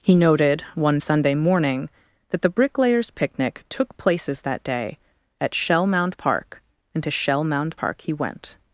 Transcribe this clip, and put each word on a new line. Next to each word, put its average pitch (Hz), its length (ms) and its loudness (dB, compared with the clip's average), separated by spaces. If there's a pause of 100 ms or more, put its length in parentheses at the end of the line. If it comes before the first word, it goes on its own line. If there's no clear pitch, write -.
He 180 140 6
noted, 156 480 4 (100)
one 147 260 0
Sunday 147 380 0
morning, 151 540 0 (400)
that - 120 -4
the 180 80 2
Bricklayers' 240 640 0
Picnic - 560 -4
took - 300 -6
places 170 440 -2
that 135 220 -4
day 123 340 -6 (440)
at 139 120 -2
Shell 175 340 2
Mound 180 320 0
Park, - 420 -4 (320)
and 160 100 -4
to 151 60 -4
Shell 147 340 -2
Mound 156 320 -2
Park - 260 -6
he 156 120 -6
went. - 440 -6 (160)